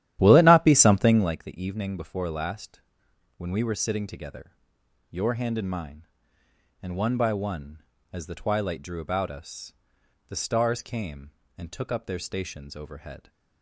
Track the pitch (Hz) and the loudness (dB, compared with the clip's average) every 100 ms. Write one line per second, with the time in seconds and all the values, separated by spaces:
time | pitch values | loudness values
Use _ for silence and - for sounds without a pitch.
0 | _ - 95 139 165 165 156 143 110 98 | _ 4 8 10 10 8 8 6 6 6
1 | 117 113 90 82 - - 92 104 98 92 | 6 4 2 -4 -10 -8 -8 -6 -6 -8
2 | 78 92 87 78 82 104 - _ _ _ | -6 -4 -4 -4 -6 -8 -14 _ _ _
3 | _ _ _ _ 87 98 117 107 - 107 | _ _ _ _ -6 -4 -2 -4 -4 -4
4 | 104 - 73 65 - _ _ _ _ _ | -6 -10 -12 -12 -18 _ _ _ _ _
5 | _ 87 110 117 120 113 95 90 76 76 | _ -4 -4 -2 -4 -4 -4 -6 -8 -16
6 | 82 _ _ _ _ _ _ _ 92 90 | _ _ _ _ _ _ _ _ -10 -4
7 | 113 123 117 101 104 85 71 78 _ _ | -2 0 0 0 -4 -6 -10 -18 _ _
8 | _ 90 80 82 107 107 98 82 90 85 | _ -12 -10 -6 -2 0 -2 -6 -8 -10
9 | 76 92 92 71 - - - _ _ _ | -4 -4 -4 -8 -14 -18 -20 _ _ _
10 | _ _ _ 90 - 113 117 120 - 117 | _ _ _ -10 -4 0 0 -2 -6 -8
11 | 95 71 71 _ _ - 87 - 127 117 | -8 -10 -16 _ _ -14 -14 -10 -6 -6
12 | - 90 - 95 90 73 71 76 76 71 | -6 -8 -6 -8 -8 -10 -14 -14 -14 -14
13 | 78 - _ _ _ _ | -14 -16 _ _ _ _